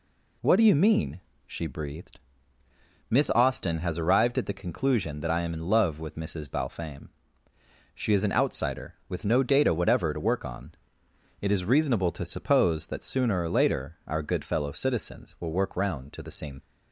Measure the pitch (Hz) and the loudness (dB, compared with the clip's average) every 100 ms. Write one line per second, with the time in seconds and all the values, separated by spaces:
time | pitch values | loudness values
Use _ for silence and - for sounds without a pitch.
0 | _ _ _ _ 123 190 220 147 208 160 | _ _ _ _ 2 6 6 6 4 4
1 | 69 82 _ _ _ - 82 78 73 76 | 0 -6 _ _ _ -6 -4 -2 -6 -6
2 | - - _ _ _ _ _ _ _ _ | -12 -20 _ _ _ _ _ _ _ _
3 | _ 120 151 - 127 - 92 82 87 80 | _ 2 4 4 2 2 -2 -2 -2 0
4 | 82 98 120 120 104 95 90 - 135 120 | 2 4 2 0 -4 -6 -6 -2 0 0
5 | 80 73 78 85 85 82 82 110 92 76 | -2 -4 -2 0 -2 -4 0 2 2 -2
6 | 80 - 80 80 73 71 65 - 80 69 | -8 -6 -6 -6 -4 -4 -4 -6 -8 -10
7 | - _ _ _ _ _ _ _ _ - | -16 _ _ _ _ _ _ _ _ -8
8 | - 101 101 - 135 - 73 64 65 - | 0 2 2 2 0 -2 -4 -4 -10 -16
9 | _ 90 98 123 135 139 117 82 87 117 | _ -4 2 2 4 4 4 2 2 2
10 | 82 73 90 120 65 57 71 - _ _ | 0 0 -2 -2 -4 -8 -12 -18 _ _
11 | _ _ _ _ 101 98 90 143 156 110 | _ _ _ _ 0 0 4 2 2 0
12 | 87 - 87 - - 143 95 80 - - | 0 -2 -4 -4 2 4 4 0 -4 -6
13 | - 131 123 95 85 104 143 73 69 - | -4 -2 0 0 0 0 0 0 -6 -14
14 | - 78 76 85 - 80 73 - 131 123 | -6 -4 -2 -4 -2 -2 -2 -2 -2 -2
15 | - - - - 82 85 98 - 98 73 | -4 -8 -16 -8 -4 -2 -2 -2 -2 -4
16 | 67 - 80 - 76 67 _ _ _ | -8 -10 -4 -4 -4 -10 _ _ _